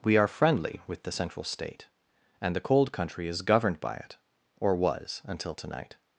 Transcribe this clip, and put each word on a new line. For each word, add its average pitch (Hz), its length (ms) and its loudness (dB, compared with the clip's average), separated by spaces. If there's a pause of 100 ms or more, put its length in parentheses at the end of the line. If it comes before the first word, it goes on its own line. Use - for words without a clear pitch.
We 107 140 6
are 104 100 6
friendly 139 600 2
with 87 160 -8
the 87 80 -8
Central 87 340 -4
State, - 440 -10 (520)
and 90 160 -2
the 90 40 -2
Cold 135 300 2
Country 85 380 -6
is 87 140 -6
governed 107 380 4
by 57 160 -6
it - 200 -16 (420)
or 98 160 2
was 87 520 -2
until 82 280 -8
tonight. - 420 -12 (220)